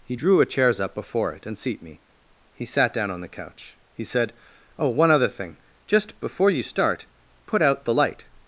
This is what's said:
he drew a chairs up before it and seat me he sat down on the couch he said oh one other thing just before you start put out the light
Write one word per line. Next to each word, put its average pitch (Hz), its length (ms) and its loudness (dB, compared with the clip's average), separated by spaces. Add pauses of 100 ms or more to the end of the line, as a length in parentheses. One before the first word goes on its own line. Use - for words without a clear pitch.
he 127 120 -6
drew 156 280 4
a 131 40 6
chairs 127 340 2
up 98 160 -4
before 104 380 -2
it 85 120 -16
and 107 120 -8
seat 110 260 -6
me 80 180 -16 (520)
he 120 120 -10
sat 123 280 0
down 104 180 -4
on 90 100 -8
the 90 80 -12
couch - 480 -16 (160)
he 113 120 -8
said 117 280 0 (460)
oh 151 100 0
one 156 220 2
other 131 180 4
thing 92 280 -10 (300)
just - 340 0
before 190 300 0
you 143 120 -2
start 120 440 -2 (400)
put 208 140 0
out 139 240 2
the 117 100 0
light 131 320 0 (200)